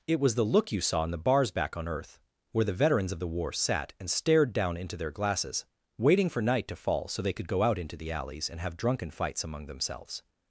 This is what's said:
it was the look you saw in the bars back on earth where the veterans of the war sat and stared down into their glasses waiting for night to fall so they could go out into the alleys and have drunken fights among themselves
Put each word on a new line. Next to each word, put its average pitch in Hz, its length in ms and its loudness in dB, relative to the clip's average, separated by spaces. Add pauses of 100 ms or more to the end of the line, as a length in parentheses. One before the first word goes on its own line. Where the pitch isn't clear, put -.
it 160 120 2
was 131 140 4
the 113 120 4
look 165 260 4
you 95 100 0
saw 82 220 2
in 82 80 0
the 85 60 -2
bars 127 340 4
back 78 260 -2
on 82 100 -4
earth 78 320 -6 (340)
where 110 120 4
the 98 80 0
veterans 104 380 2
of 87 80 -6
the 87 80 -2
war 82 260 -2
sat - 460 -2
and 92 100 -8
stared 156 420 4
down 95 240 0
into 87 220 -6
their 80 140 -2
glasses 87 540 -2 (320)
waiting 175 320 4
for 123 120 -2
night 117 280 0
to 87 60 -6
fall 82 320 0
so - 140 -6
they 95 120 0
could 90 140 -6
go 95 160 2
out 110 140 2
into 80 200 -6
the 78 140 -6
alleys 73 380 -6
and 85 100 -8
have 85 180 -6
drunken 113 340 -2
fights - 320 -4
among 76 240 -8
themselves - 560 -8 (260)